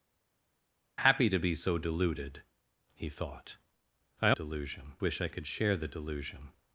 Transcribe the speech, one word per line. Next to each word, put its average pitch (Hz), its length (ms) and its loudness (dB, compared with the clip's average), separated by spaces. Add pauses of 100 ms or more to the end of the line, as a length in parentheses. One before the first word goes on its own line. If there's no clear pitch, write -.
(1040)
"Happy 131 260 6
to 92 100 4
be 85 160 2
so 85 220 2
deluded!" 80 640 0 (520)
he - 140 -6
thought. - 480 -8 (640)
"I 107 120 4
delusion 76 720 -4
wish 90 200 0
I 87 80 0
could - 180 -8
share 104 300 2
the 78 100 -4
delusion!" 73 640 -6 (260)